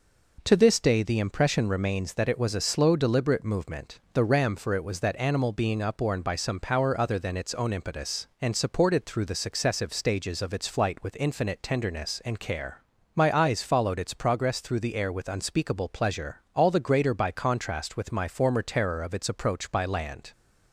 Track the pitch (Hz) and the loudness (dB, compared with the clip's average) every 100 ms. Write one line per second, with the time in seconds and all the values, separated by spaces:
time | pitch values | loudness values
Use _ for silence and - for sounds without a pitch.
0 | _ _ _ - - 190 226 - 143 113 | _ _ _ -12 4 8 8 6 4 2
1 | 104 113 101 - 143 - 107 95 98 98 | 2 0 0 2 2 4 0 2 0 0
2 | 92 - 113 120 117 104 - - 151 170 | -2 -2 0 2 0 0 -2 4 4 4
3 | 131 123 135 135 110 101 - 73 - - | 4 2 2 0 0 -2 -2 -10 -12 -20
4 | _ 135 110 139 127 95 - 98 80 92 | _ 0 4 4 4 0 0 -2 -2 -2
5 | 107 - 131 143 123 101 113 107 104 - | -2 0 0 2 0 0 0 0 -2 -2
6 | 113 95 90 87 - 95 - 127 135 131 | -2 0 -2 -2 -4 -4 -2 0 2 0
7 | 117 101 92 90 - - 120 98 - 78 | 0 0 -2 -4 -6 -4 -2 -2 -6 -8
8 | 69 - - _ 127 107 127 - 180 170 | -6 -8 -10 _ -4 -2 -2 2 2 2
9 | - - 98 90 110 - 131 - 104 - | -2 -4 -4 -4 -4 -2 -2 0 -4 -2
10 | - 101 92 85 90 98 - - 101 87 | 0 0 -2 -4 -4 -4 -4 0 0 0
11 | 92 - 143 - 202 185 - 127 107 80 | -10 -4 -4 -2 -4 -4 -4 -2 -2 -4
12 | 76 - 123 110 - 82 67 - _ _ | -6 -6 -6 -6 -4 -6 -6 -12 _ _
13 | _ - 156 147 160 113 - 131 107 90 | _ 2 2 4 2 0 2 2 2 -2
14 | 87 - 123 117 127 - - 120 117 107 | -6 -2 0 2 0 -2 -4 -2 -2 -2
15 | 98 90 92 95 - 160 - 98 90 - | -2 -4 -6 -6 -2 -2 0 -2 -4 0
16 | 110 92 73 - _ - 170 175 127 139 | -2 0 -8 -10 _ 2 4 4 2 2
17 | 139 104 95 - 127 120 - 80 - - | 4 0 -2 -2 -2 -2 -2 -6 -6 -8
18 | - 107 90 - 131 123 - 127 98 82 | -4 -4 -4 0 2 2 0 0 0 -2
19 | 85 95 - - 117 92 - 98 92 95 | -4 -4 -4 -2 -2 -2 -2 -2 0 -2
20 | 76 69 - _ _ _ _ | -4 -10 -18 _ _ _ _